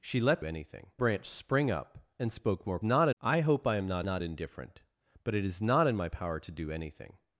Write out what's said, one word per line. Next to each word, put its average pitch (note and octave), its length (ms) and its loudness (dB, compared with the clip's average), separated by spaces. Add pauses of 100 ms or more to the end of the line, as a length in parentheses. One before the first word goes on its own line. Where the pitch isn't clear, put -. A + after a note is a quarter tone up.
She - 180 -2
let C3 240 4
anything D#2+ 520 -8
branch A2+ 300 2
spring C3+ 440 0
up, - 380 -4 (100)
and A#2 140 -2
spoke - 340 -2
more F#2 160 -2
not. C3+ 280 4 (100)
'I D#3 200 2
hope D3 260 2
I A2 100 2
am F#2+ 100 0
not F#2 200 -2
not F#2 200 -2
indifferent; D#2+ 600 -8 (420)
but A2 100 -2
it G2+ 100 0
is F#2 160 -2
not C3+ 280 4
in A#2 80 2
my F2 120 -2
power E2 320 -4
to - 120 -14
do D#2 180 -6
anything. D#2+ 480 -10 (220)